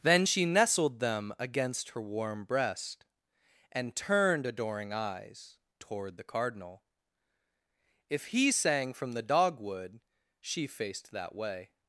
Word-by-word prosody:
Then 175 Hz, +4 st, +8 dB
she 190 Hz, -1 st, +5 dB
nestled 175 Hz, -, +5 dB
them 105 Hz, -4 st, -2 dB
against 125 Hz, -1 st, -2 dB
her 115 Hz, -, -7 dB
warm 105 Hz, 0 st, -5 dB
breast, -, -, -2 dB, 0.7 s
and 125 Hz, -2 st, -4 dB
turned 190 Hz, -9 st, +3 dB
adoring 110 Hz, -3 st, -5 dB
eyes 105 Hz, -4 st, -7 dB, 0.2 s
toward 100 Hz, -4 st, -9 dB
the -, -, -13 dB
Cardinal. 105 Hz, -5 st, -5 dB, 1.3 s
If 145 Hz, -1 st, -3 dB
he 265 Hz, +4 st, +5 dB
sang 145 Hz, -, +3 dB
from 125 Hz, 0 st, -7 dB
the 115 Hz, -1 st, -4 dB
dogwood, 105 Hz, -, +1 dB, 0.4 s
she -, -, -3 dB
faced -, -, -7 dB
that -, -, -8 dB
way. 100 Hz, -4 st, -7 dB
120 Hz, 125 wpm, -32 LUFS, 105-155 Hz, 1.3 s, Then